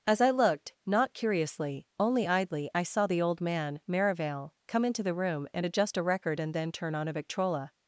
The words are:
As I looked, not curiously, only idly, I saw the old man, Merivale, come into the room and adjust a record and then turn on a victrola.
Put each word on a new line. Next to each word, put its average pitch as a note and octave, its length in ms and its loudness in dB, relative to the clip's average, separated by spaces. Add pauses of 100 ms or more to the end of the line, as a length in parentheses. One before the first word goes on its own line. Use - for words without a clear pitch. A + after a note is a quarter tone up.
As G#3+ 120 4
I B3 120 6
looked, A3+ 420 2 (100)
not G#3+ 300 2
curiously, D#3 760 -2 (120)
only A3+ 280 2
idly, F3 460 0
I F3 120 0
saw G3+ 220 0
the F3 140 0
old E3+ 200 0
man, D#3+ 440 -2
Merivale, E3 680 -2 (140)
come A#3 160 2
into A#3 180 -2
the F#3 100 0
room E3+ 400 -2
and F3 140 -2
adjust G3 320 0
a F#3 60 0
record F3 360 0
and D#3 140 -2
then D#3+ 180 -2
turn E3 240 -6
on D3+ 140 -2
a D#3 60 -6
victrola. D3+ 600 -2 (160)